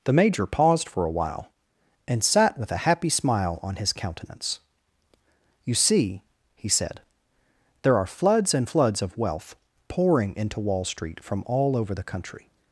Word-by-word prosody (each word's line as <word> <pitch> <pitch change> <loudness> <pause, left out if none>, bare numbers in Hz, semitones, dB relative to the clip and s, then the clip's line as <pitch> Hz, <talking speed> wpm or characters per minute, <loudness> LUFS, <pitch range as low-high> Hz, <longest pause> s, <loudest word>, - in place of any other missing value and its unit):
The 130 - +2
Major 185 +5 +4
paused 165 +2 +3
for 90 - -2
a 80 - -3
while, 80 -2 -5 0.6
and 120 -3 -2
sat 210 - +5
with 110 -4 -8
a - - -2
happy 170 +1 +1
smile 100 - +1
on 95 0 -7
his 105 -2 0
countenance. - - -7 1.0
"You 120 - -3
see," 110 - +4 0.3
he - - -10
said, - - +1 0.8
"there - - +5
are 95 - -1
floods 200 - +2
and 130 -5 0
floods 120 -7 +1
of 100 +2 -7
wealth, 100 -9 -5 0.3
pouring 160 - +1
into 105 +1 -5
Wall 95 -3 -2
Street 80 -2 -7
from 100 -1 -6
all 135 +2 +1
over 110 -4 -3
the 95 -1 -9
country. 95 -4 -11
110 Hz, 165 wpm, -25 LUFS, 95-155 Hz, 1.0 s, sat